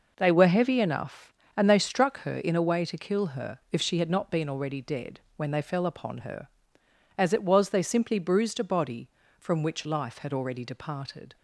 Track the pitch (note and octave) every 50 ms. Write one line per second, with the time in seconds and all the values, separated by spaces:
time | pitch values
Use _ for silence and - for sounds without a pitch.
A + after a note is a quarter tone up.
0 | _ _ _ - F#3+ F3+ E3+ E3 F#3 F3+ F3 A3 B3 B3+ B3+ B3 G#3+ E3+ C#3 -
1 | - C3+ - - - - _ _ _ _ _ - G#3 G3+ G#3 G3 - - - -
2 | C4 C#4 - - - C#3+ C3+ C3 - F3 E3 E3+ E3+ E3+ E3+ F3 E3+ - - D3+
3 | - - G3+ G3+ G#3 D#3+ C3 C3+ A#2 G#2+ G#2 - _ _ - D#3 - - F#3 E3+
4 | F3 E3 E3+ F#3+ - _ - E3 D#3 C#3+ C#3 C3+ C#3 C3+ C#3 C#3 B2 - D3+ B2
5 | - - - - _ _ _ - D3+ D3 D3 D3 D3 - F#3 F3+ F3+ F3 - -
6 | - - - A#2+ - - - - - _ _ _ _ _ _ _ _ _ _ _
7 | _ _ _ - F#3 E3+ G3 - G#3 F3 F#3+ G3+ G3+ - - G3 E3+ - - A#3
8 | A3+ - A3+ G3+ D#3+ - F3+ G3+ A#3 G#3+ - - A3 - F#3+ F3 D3+ C3+ A#2+ A#2
9 | B2+ _ _ _ _ _ _ _ - - F3 D#3 D3+ D#3+ - - - D3+ D#3 D3+
10 | C3+ A#2 - - - C#3+ C#3+ C3 B2+ B2+ B2+ B2 B2 - B2+ _ - D#3+ D3 C#3
11 | C#3 - - - - C3 - _